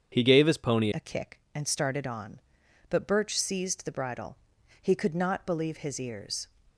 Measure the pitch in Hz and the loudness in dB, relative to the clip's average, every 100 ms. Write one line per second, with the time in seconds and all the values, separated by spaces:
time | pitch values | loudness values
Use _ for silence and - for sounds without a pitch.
0 | _ 123 120 131 151 151 - 113 110 127 | _ 2 8 8 8 2 2 2 2 -2
1 | - - - - _ 147 143 - 139 135 | -6 -8 -8 -16 _ -8 -6 -2 -2 -2
2 | 131 113 104 - _ _ _ _ _ 170 | -6 -8 -12 -16 _ _ _ _ _ -2
3 | - 208 208 - - 190 185 - - 143 | 2 0 0 -4 -2 -2 -2 -4 -6 -6
4 | 131 117 104 - _ _ _ - - 185 | -6 -6 -10 -14 _ _ _ -4 2 2
5 | 202 170 180 190 - 160 160 151 151 131 | 2 0 -2 -2 -2 -2 -4 -4 -8 -6
6 | 127 104 90 - - _ _ | -8 -10 -8 -8 -10 _ _